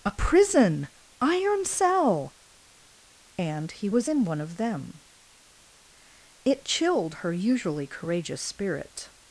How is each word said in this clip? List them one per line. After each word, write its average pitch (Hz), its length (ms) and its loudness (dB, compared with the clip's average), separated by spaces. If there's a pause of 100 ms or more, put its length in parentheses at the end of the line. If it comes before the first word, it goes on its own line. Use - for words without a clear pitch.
A 208 80 -2
prison, 277 760 4 (340)
iron 381 440 2
cell! 302 680 2 (1040)
And 156 340 -4
he - 180 -6
was 240 220 2
in 294 180 2
one 156 160 -2
of 165 160 -8
them. 208 440 -6 (1400)
It 269 200 2
chilled 277 500 0
her 170 180 -4
usually 175 540 -2
courageous 165 540 -6
spirit. - 720 -8 (200)